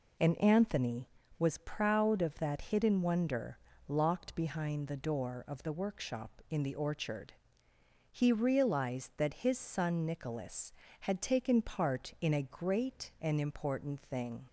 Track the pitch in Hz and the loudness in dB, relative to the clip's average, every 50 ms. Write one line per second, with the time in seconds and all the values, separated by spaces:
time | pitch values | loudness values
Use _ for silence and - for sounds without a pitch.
0 | _ _ _ _ 160 165 170 - - 208 214 226 226 - - 139 127 120 120 120 | _ _ _ _ 4 4 4 6 6 6 8 6 6 6 4 2 2 0 -2 -6
1 | 123 _ - - _ _ - - 165 165 - - - - - - 214 208 214 214 | -8 _ -18 -20 _ _ -2 0 0 0 0 -2 -12 -12 -4 0 0 2 4 4
2 | 214 220 220 196 180 156 - - 160 147 147 - - - - 208 220 220 202 190 | 4 2 2 2 0 -2 -2 -2 -2 -2 -2 -4 -4 -2 0 2 4 4 4 4
3 | 175 175 170 180 175 156 135 117 117 120 - - - - - - - - 143 151 | 2 2 2 2 2 0 -2 -4 -4 -6 -12 -16 -20 -20 -20 -20 -8 -2 0 2
4 | 151 160 180 180 - - - - 165 147 135 160 156 151 147 147 147 139 147 135 | 2 2 2 0 -6 -8 -4 -4 -4 -2 -2 -4 -4 -2 -2 -4 -4 -4 -6 -6
5 | 127 156 151 139 127 123 123 123 - - 143 135 - 160 147 165 196 208 202 - | -2 -2 -2 -2 -2 -4 -6 -8 -8 -10 -10 -8 -6 -6 -4 -4 -4 -6 -6 -8
6 | - - - 110 113 113 - - - - 160 151 143 139 139 - 151 147 151 - | -10 -8 -8 -8 -8 -12 -16 -18 -10 -4 -2 -2 -2 -2 -2 -2 -2 -2 -2 -4
7 | - - 110 101 71 - - _ _ _ _ _ _ _ _ _ _ _ _ _ | -6 -6 -6 -8 -8 -14 -20 _ _ _ _ _ _ _ _ _ _ _ _ _
8 | _ _ - - 247 240 233 214 226 254 262 269 269 233 160 139 135 123 123 131 | _ _ -2 2 2 4 4 4 2 2 4 4 4 4 2 0 0 -2 -4 -6
9 | - - _ - 151 147 - - - 247 262 - - - - - 180 175 170 165 | -8 -12 _ -2 -2 -2 -2 0 0 0 0 0 -6 -8 -2 -2 0 0 2 0
10 | 160 160 165 - - 127 117 117 90 - - - - - - - - - - _ | 0 -2 -4 -4 -6 -6 -6 -6 -8 -10 -12 -12 -12 -12 -16 -20 -20 -20 -20 _
11 | - - 196 180 - - 262 254 - - 247 233 - - - - 175 143 127 127 | -2 -2 -2 -2 0 0 0 0 4 4 4 4 4 0 -2 0 0 0 0 -2
12 | - - - - - 160 151 147 139 - - - 170 180 190 220 254 262 - - | -4 -12 -8 -2 0 2 2 2 -2 -4 -8 -6 -2 0 0 0 0 -2 -6 -10
13 | - - - - - 160 151 151 147 147 - - - 143 135 - - 143 143 139 | -14 -14 -12 -6 -2 -2 0 0 0 -2 -6 -4 -4 -2 -4 -2 -4 -6 -8 -8
14 | - - 139 127 120 120 117 117 131 123 | -8 -6 -4 -4 -4 -4 -8 -10 -12 -16